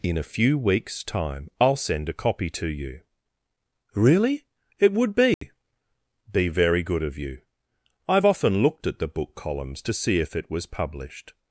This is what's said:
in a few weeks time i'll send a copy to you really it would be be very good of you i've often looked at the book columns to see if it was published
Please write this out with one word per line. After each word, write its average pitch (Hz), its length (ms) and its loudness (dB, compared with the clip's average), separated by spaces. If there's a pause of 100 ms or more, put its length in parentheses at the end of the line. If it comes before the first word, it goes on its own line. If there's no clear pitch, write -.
in 85 140 0
a 80 140 -4
few 131 260 2
weeks 113 460 0
time 73 560 -6
i'll 135 180 4
send 78 300 -4
a 80 60 -4
copy 101 380 -4
to - 160 -6
you 69 340 -8 (960)
really 196 500 4 (340)
it 202 140 6
would 214 220 0
be 247 360 2 (800)
be 92 160 2
very 85 360 2
good 82 200 -2
of 71 140 -6
you 67 240 -10 (680)
i've 196 200 4
often 120 360 4
looked - 240 0
at - 140 -4
the 82 80 -2
book - 280 -8
columns 69 480 -8
to - 100 -4
see 95 260 0
if 78 160 -4
it 80 160 -6
was 82 160 -6
published 69 680 -10 (180)